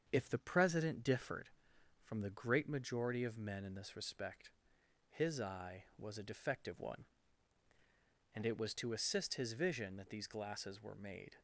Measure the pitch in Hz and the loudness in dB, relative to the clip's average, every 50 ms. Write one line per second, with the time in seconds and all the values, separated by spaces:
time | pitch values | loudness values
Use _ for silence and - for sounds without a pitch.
0 | _ - - 135 - - - 127 _ - - 180 185 185 165 165 156 160 - - | _ 4 2 2 4 4 -2 -2 _ 2 6 6 8 8 6 4 4 4 2 2
1 | 120 139 127 123 - - - - - - - - - - - - - - - - | 4 4 4 4 4 -4 -6 -6 -6 -12 -18 -20 -20 -20 -20 -20 -20 -20 -20 -20
2 | - - 113 110 101 101 98 - - 117 120 151 147 147 151 135 120 - 127 120 | -10 -4 -2 0 0 -2 -4 -4 4 6 6 6 6 4 -2 -2 -2 0 0 2
3 | 120 123 123 120 123 120 110 113 107 104 98 98 98 98 95 98 95 - - - | 2 2 2 2 0 0 -2 -2 -2 -2 -2 -2 -4 -4 -6 -6 -8 -8 -8 -6
4 | - - - - 98 95 - - - - - _ _ _ _ _ _ _ _ _ | -6 -6 -6 -6 -6 -6 -6 -10 -20 -20 -20 _ _ _ _ _ _ _ _ _
5 | _ _ - - 156 165 156 135 107 95 95 92 92 90 92 92 - - - - | _ _ 0 2 2 2 2 0 -2 -2 -2 -4 -6 -6 -8 -10 -14 -16 -14 -8
6 | - 107 104 110 98 107 107 - - 147 131 - - 98 87 - - 110 - - | -8 -6 -6 -6 -6 -8 -8 -4 -2 -2 -2 0 -4 -6 -6 -4 -4 -6 -6 -8
7 | 123 - _ _ _ _ _ _ _ _ _ _ _ _ - - - _ _ _ | -10 -20 _ _ _ _ _ _ _ _ _ _ _ _ -20 -20 -20 _ _ _
8 | _ _ _ _ _ _ - 113 104 117 110 107 113 107 - - - 120 113 107 | _ _ _ _ _ _ -6 0 0 0 2 2 0 -2 -2 -2 -2 -2 0 0
9 | - - - 196 185 - - - 127 113 113 120 170 185 151 120 107 95 95 98 | 0 2 2 2 0 0 -2 -2 -2 -2 0 0 0 0 2 0 -4 -4 -4 -8
10 | 95 - 110 107 101 - - 110 101 104 104 - - 101 98 95 107 107 101 101 | -8 -6 -6 -6 -6 -4 -4 -4 -4 -4 -4 -6 -6 -8 -8 -8 -10 -12 -10 -8
11 | 98 101 92 95 95 - - - | -8 -8 -8 -8 -10 -14 -16 -18